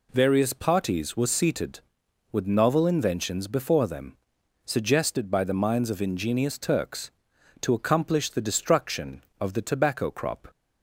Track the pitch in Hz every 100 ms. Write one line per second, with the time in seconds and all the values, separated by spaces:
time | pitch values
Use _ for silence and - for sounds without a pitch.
0 | _ 127 131 139 131 - - 180 - 87
1 | 73 - 120 - 170 - 78 - _ _
2 | _ _ _ 107 98 104 117 147 170 170
3 | 107 87 - 90 98 127 - 160 107 73
4 | 67 - _ _ _ _ - 120 107 147
5 | 160 - 101 95 95 95 104 120 117 95
6 | 98 92 110 123 139 - - 131 69 -
7 | - _ _ _ _ _ - 117 - 160
8 | 151 156 - - 107 - - 160 - -
9 | 69 65 _ _ 98 107 - 135 147 -
10 | 82 - - - - _ _ _